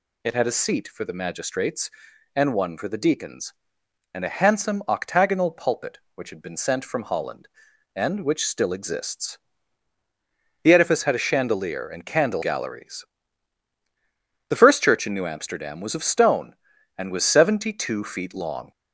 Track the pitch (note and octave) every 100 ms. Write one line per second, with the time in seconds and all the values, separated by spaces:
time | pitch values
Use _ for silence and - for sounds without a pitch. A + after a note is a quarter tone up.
0 | _ _ A#2 A#2+ A#2+ - - C3+ - -
1 | G#2+ F2+ F2+ E2+ - - A#2+ - - -
2 | - _ _ C#3 C#3+ G#2+ F2+ E2 G2+ G#2+
3 | E3 D3 D#2+ B1+ - _ _ _ _ _
4 | _ F#2 F2+ - G3 G#3+ - G3+ - G#2+
5 | - F3+ G3 F#3 F3+ - - A2+ - -
6 | _ - - D#2+ D#2+ E2+ - C3 - B2+
7 | G2+ F2 C2 A1+ - _ _ _ _ F#2+
8 | A#2 G3+ C#3+ - - - G2 F#2+ F#2+ E2
9 | - - - - _ _ _ _ _ _
10 | _ _ _ _ _ _ D3+ F3 E3+ D#3+
11 | - B2 - C#3+ B2+ G2+ F#2 C#2 B1+ E2+
12 | - D#3+ C3+ F#2+ D#2 C#2 C2 - - -
13 | - _ _ _ _ _ _ _ _ _
14 | _ _ _ _ _ - B3+ - - A2+
15 | A2 G2 F2 D#2 - E2 D2 D#2 G#2 D#3+
16 | - - A3+ G#2 B1+ _ _ _ _ -
17 | F#2+ F#2 - C#3+ E3+ G#3+ - - - G#2+
18 | G#2 - F#2 G2 E2 C2 - _ _